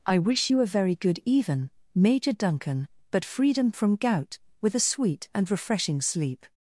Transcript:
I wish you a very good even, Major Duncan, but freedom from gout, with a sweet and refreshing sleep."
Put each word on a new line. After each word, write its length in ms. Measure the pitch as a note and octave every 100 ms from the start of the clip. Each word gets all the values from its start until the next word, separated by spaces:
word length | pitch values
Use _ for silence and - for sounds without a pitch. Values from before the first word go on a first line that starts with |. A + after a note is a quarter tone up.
I 120 | - F#3
wish 320 | F3 B3+ -
you 140 | C4
a 40 |
very 300 | A3+ G#3 F#3+
good 240 | F3 F#3 E3+
even, 460 | - C4+ G#3+ C3+ C3+ - _
Major 380 | F3+ G3+ C4 C#4+
Duncan, 560 | A3 G3 D3 D3 C3+ C#3 - _
but 140 | F#3+
freedom 460 | - - C#4 C4+ B3
from 260 | - G#3 G#3
gout, 420 | B3 F#3 C3+ - - _
with 120 | G#3+
a 60 | A#3+
sweet 480 | - - A#3 D3 -
and 160 | G3+ F#3
refreshing 500 | G3+ - G#3 - C#3+
sleep." 440 | - F3 C#3+ B2+ - _